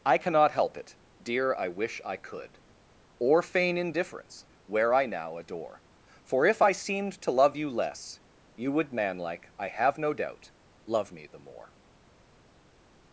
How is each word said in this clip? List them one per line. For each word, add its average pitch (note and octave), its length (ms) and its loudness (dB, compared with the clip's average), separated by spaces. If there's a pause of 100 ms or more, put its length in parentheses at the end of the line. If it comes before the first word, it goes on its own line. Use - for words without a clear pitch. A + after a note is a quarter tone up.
I D3+ 120 4
cannot D#3 360 4
help G#2 260 0
it, - 200 -16 (240)
dear, B2+ 320 0
I G2 140 -2
wish G2+ 380 -4
I G2 100 -6
could, - 460 -14 (560)
Or D3 240 4
feign F3+ 340 0
indifference F3 720 -6 (180)
where A2 300 2
I C3+ 120 4
now E2 300 -6
adore; E2+ 480 -12 (400)
For C3 220 2
if A3 160 4
I G#3 100 8
seemed G3 480 -6
to D#3+ 120 -2
love C3+ 260 6
you D3+ 120 -4
less F#2+ 520 -6 (360)
you C3 160 -2
would, D3+ 200 0
Manlike, F2+ 640 -4
I G2 120 -6
have B2+ 280 2
no D3+ 160 -2
doubt, D#2 380 -8 (340)
love G#2+ 280 -2
me D2+ 160 -16
the D2+ 100 -20
more. B1+ 360 -20 (1400)